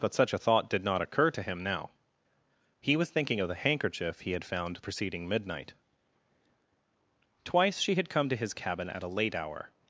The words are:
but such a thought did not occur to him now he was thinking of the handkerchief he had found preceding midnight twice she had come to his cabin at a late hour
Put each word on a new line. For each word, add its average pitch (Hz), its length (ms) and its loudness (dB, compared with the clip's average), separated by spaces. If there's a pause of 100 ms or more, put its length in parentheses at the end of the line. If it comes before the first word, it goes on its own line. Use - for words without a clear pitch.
but 107 140 0
such - 180 4
a - 60 0
thought 113 300 4
did 95 140 0
not 95 180 2
occur 143 300 2
to - 120 -6
him 90 200 -6
now 92 280 -2 (880)
he 143 160 2
was 165 140 0
thinking 127 280 0
of 92 80 2
the 87 80 -2
handkerchief 98 680 0
he 92 100 -4
had 90 120 -2
found 87 380 -4
preceding 90 460 -6
midnight 92 460 -4 (1700)
twice 185 380 4
she 196 140 2
had 175 140 0
come 143 200 2
to 127 80 2
his 110 160 -2
cabin 90 360 -4
at 90 140 -8
a 90 60 -6
late 101 260 0
hour 78 360 -6 (180)